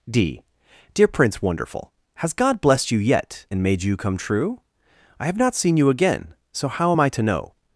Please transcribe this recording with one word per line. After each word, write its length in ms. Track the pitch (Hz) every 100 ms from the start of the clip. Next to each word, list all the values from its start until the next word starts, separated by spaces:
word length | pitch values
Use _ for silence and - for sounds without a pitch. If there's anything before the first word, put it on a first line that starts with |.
| -
D. 320 | 117 85 62 _ _ _ _ _
Dear 140 | - 208
Prince 340 | - 120 -
Wonderful: 500 | 95 80 58 - - _ _
Has 180 | - 165
God 260 | - 254 233
blessed 320 | 147 135 -
you 80 | 113
yet 460 | 107 123 - - _
and 120 | 95
made 200 | 95 95
you 140 | 98 98
come 200 | 104 95
true? 440 | - 104 175 247 _ _ _ _ _ _
I 60 | 139
have 100 | 202
not 180 | 254
seen 220 | - 180 160
you 120 | 139
again, 460 | 131 185 123 - - _
so 160 | - 139
how 240 | - 170
am 100 | 170
I 80 | 139
to 120 | -
know? 320 | 110 85 - _ _